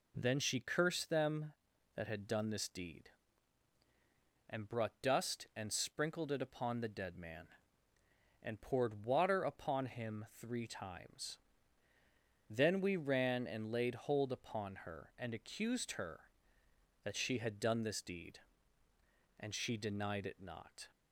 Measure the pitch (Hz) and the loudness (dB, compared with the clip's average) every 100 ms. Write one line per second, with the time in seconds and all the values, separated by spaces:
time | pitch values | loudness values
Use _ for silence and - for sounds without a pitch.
0 | _ - 120 139 - 127 - - 175 - | _ -2 2 2 2 0 0 4 4 2
1 | - 160 151 151 151 - _ _ _ - | 2 2 4 0 -6 -12 _ _ _ -6
2 | 113 107 101 110 110 104 - - 87 73 | -4 -4 0 0 0 -2 -4 -6 -8 -10
3 | - _ _ _ _ _ _ _ _ _ | -20 _ _ _ _ _ _ _ _ _
4 | _ _ _ _ - 113 104 117 107 _ | _ _ _ _ -8 -8 -2 0 0 _
5 | 131 147 - - - 113 107 - - - | 4 4 2 -6 -8 -8 -4 -2 -2 -2
6 | 156 165 151 139 135 - 120 120 117 101 | -2 0 -2 0 -2 -2 0 0 -2 -2
7 | 95 90 85 82 - - _ _ _ _ | -6 -6 -10 -10 -14 -20 _ _ _ _
8 | _ _ _ _ - 107 - 131 120 104 | _ _ _ _ -6 -6 0 4 4 0
9 | 107 139 190 190 143 - - 135 127 120 | 2 4 6 4 2 -2 0 0 0 -4
10 | 113 107 107 - 113 120 113 - 95 87 | -6 -6 -10 -14 -4 -4 -4 -8 -8 -10
11 | - - - - _ _ _ _ _ _ | -14 -10 -10 -10 _ _ _ _ _ _
12 | _ _ _ _ _ 110 151 190 196 190 | _ _ _ _ _ 6 6 6 2 2
13 | 139 135 127 123 110 110 110 117 120 120 | 4 4 4 2 0 -4 -2 2 0 0
14 | - 143 135 123 - 110 101 95 - 80 | 2 2 2 -2 -4 -4 -4 -8 -10 -12
15 | - - 120 113 - - 220 247 - - | -14 -8 -6 -4 -8 -4 -2 -2 -4 -4
16 | 87 - - _ _ _ _ _ _ _ | -6 -8 -18 _ _ _ _ _ _ _
17 | 104 - - 127 117 101 113 117 107 98 | -6 -2 0 2 0 2 2 4 2 -2
18 | - 87 85 - - _ _ _ _ _ | -6 -8 -8 -16 -20 _ _ _ _ _
19 | _ _ _ - 110 - - 113 107 101 | _ _ _ -12 -8 -4 -2 0 0 0
20 | 104 101 98 - 92 80 - - - _ | 0 0 -2 -8 -10 -10 -12 -16 -18 _
21 | _ | _